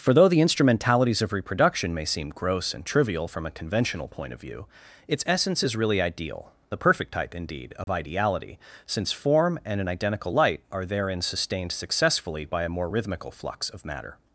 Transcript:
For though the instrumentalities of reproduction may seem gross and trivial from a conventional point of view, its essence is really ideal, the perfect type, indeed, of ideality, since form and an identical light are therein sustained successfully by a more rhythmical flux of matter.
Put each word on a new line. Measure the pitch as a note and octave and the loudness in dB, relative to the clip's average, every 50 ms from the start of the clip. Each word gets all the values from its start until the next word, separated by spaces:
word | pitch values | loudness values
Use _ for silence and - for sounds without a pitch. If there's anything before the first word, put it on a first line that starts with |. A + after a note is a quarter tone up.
For | - C#3+ B2+ | 6 8 8
though | D3+ F#3 F#3+ | 10 8 8
the | F3 D3+ | 8 6
instrumentalities | D#3+ E3+ - - D3 C3 A#2 G#2+ - B2 A#2+ B2 B2+ A#2+ A2 - | 6 4 4 4 6 6 6 4 4 4 4 4 4 2 2 0
of | A2+ F#2+ | 0 -2
reproduction | G2+ G2 F2+ - G2 G2+ D3 F3 - - - F2 E2 | -2 -4 -4 -4 2 2 2 2 2 0 -4 -2 -2
may | D#2+ D#2 | -4 -4
seem | - - E2 D2+ C#2+ | -4 -4 -4 -6 -8
gross | D2+ - F2+ F#2 F#2+ F#2 E2 - - | -8 -4 -2 0 0 0 -2 -6 -8
and | C2 F2 | -8 -8
trivial | - - C#3+ D3 A2 F2 D#2+ E2 | 0 2 2 2 2 0 -4 -4
from | E2 - - D#2 | -4 -6 -6 -6
a | D#2 | -6
conventional | - - E2 D#2+ G2 A2+ A#2+ - - F2 C2+ | -8 -8 -6 -2 0 0 0 0 -2 -6 -8
point | - - - C#2+ B1 B1 | -10 -8 -10 -10 -10 -10
of | A#1+ | -12
view, | - C2 A1 - - _ _ - - - - - _ | -12 -12 -12 -12 -14 _ _ -20 -20 -20 -20 -20 _
its | - D3+ C#3 - | -4 -4 -2 0
essence | - F3+ F#3 - G3 F3+ - | 0 0 0 0 0 0 0
is | G3+ C3+ A2 | 0 0 0
really | A2 A2+ G#2+ G#2 F#2+ | 0 2 2 2 2
ideal, | F2+ F2 E2+ - E2 D2 G1+ G1+ G1+ - _ _ _ _ | 2 0 -2 -6 -8 -8 -8 -10 -14 -16 _ _ _ _
the | G#2+ | -10
perfect | - - F3+ F3+ - - - | 2 4 4 4 4 0 -6
type, | - F2+ D2 - - | -4 -4 -4 -4 -6
indeed, | E2+ E2+ D#2+ D#2+ C2+ B1 B1 - | -10 -8 -8 -8 -10 -10 -12 -10
of | - F#2 F#2 | -10 -4 -4
ideality, | F#2 F2 D#2 D2 D#2+ F#2+ G#2 G#2 F#2 D#2 A#1 - - - - - - - _ | -4 -4 -4 -4 -2 0 0 2 0 -2 -4 -10 -16 -18 -20 -20 -20 -20 _
since | - - A#2 F#2+ - | -6 -4 -4 -2 -4
form | - - - C#3+ D3 D#3 E3 F3 E3+ - - | -6 -2 2 4 4 4 4 2 -2 -4 -6
and | G#2+ G#2 G2+ | -4 -4 -2
an | F#2+ | -2
identical | F2+ F2+ F2+ G#2+ G#2 G#2 G2+ - F2+ | -2 -2 -2 -2 -2 -2 -2 -4 -2
light | F2 C#3 D#3 A2+ D#2+ - _ _ | 2 4 4 4 2 -2 _ _
are | - F#2+ F#2 | -6 -6 -4
therein | F2 G2+ G2+ G2 F#2+ F#2 F2 | -2 -2 -2 0 -2 -2 -4
sustained | E2+ - - F2+ - - G2+ F#2 F2+ F2 | -4 -4 -4 -6 -4 -4 -4 -4 -4 -6
successfully | - - F2+ - - - D#3+ D#3+ - - - F2 D#2 D#2 D2+ | -6 -8 -6 -6 -2 0 2 2 2 0 -4 -6 -8 -8 -6
by | - F2 E2+ | -4 -4 -2
a | E2+ E2+ | -2 -2
more | E2+ F2 F2+ | -2 -2 -2
rhythmical | F2 G2 A2+ G#2 G#2 F#2 - - - | 0 -2 -2 -2 -2 -6 -6 -8 -14
flux | - - - C2 - _ - - | -14 -8 -8 -10 -8 _ -10 -10
of | - - - | -10 -10 -10
matter. | E2 C#2+ C2 A1+ A1 - _ _ _ | -8 -8 -8 -10 -12 -16 _ _ _